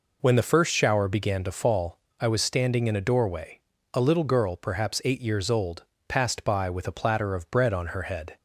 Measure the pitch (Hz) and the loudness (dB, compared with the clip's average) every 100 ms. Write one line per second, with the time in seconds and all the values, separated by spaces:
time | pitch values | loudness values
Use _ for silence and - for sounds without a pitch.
0 | _ _ 131 123 - 160 165 - 131 107 | _ _ 4 4 4 2 4 2 2 2
1 | 98 107 104 98 92 - 127 104 85 - | 2 0 0 -2 -4 0 0 0 -2 -10
2 | _ _ 120 110 - 131 127 123 117 104 | _ _ -2 0 0 0 0 0 0 0
3 | 98 123 107 85 80 - _ _ _ 123 | 0 2 0 -4 -10 -20 _ _ _ 0
4 | 127 170 139 131 101 90 - 95 107 - | 2 2 2 0 0 -4 -6 -4 -2 -2
5 | 127 131 117 107 95 113 90 85 _ _ | -4 -2 -2 -2 0 0 -2 -8 _ _
6 | _ 135 123 - - 101 92 90 92 - | _ -2 0 -2 -2 0 -2 -4 -6 -4
7 | 113 110 104 92 - 123 127 92 85 98 | -2 0 -2 -4 -2 0 2 0 -4 -8
8 | 87 87 80 - | -6 -8 -10 -16